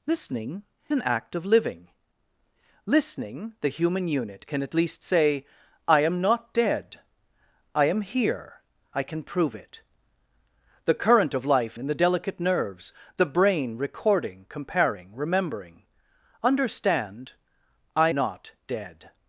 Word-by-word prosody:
Listening 185 - 0 0.3
an 275 -4 +1
act 120 +4 -2
of 170 0 -4
living. 195 - +1 1.0
Listening, 225 -4 +3
the 145 - +1
human 170 +6 -1
unit 120 - -4
can 140 -2 -4
at 140 +4 -7
least 165 0 +4
say: 150 -6 +5 0.4
I 155 -2 +7
am 175 +3 0
not 230 +3 0
dead, 235 0 -1 0.7
I - - +4
am 215 - 0
here, 225 +3 -3 0.3
I - - -1
can 155 -2 -8
prove 155 -10 -2
it, 105 - -15 1.0
the 165 - +4
current 215 -8 +4
of 130 0 -3
life 120 -5 +1
in 135 - -7
the 150 +3 -3
delicate 180 +2 +1
nerves, 105 - -1 0.2
the 185 - +4
brain 155 - +1
recording, 140 - -1
comparing, 145 - -2
remembering 145 - -4 0.6
understand, 195 - +1 0.6
I 160 +1 +5
not 445 - -4
dead! - - -9
165 Hz, 130 wpm, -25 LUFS, 130-195 Hz, 1.0 s, I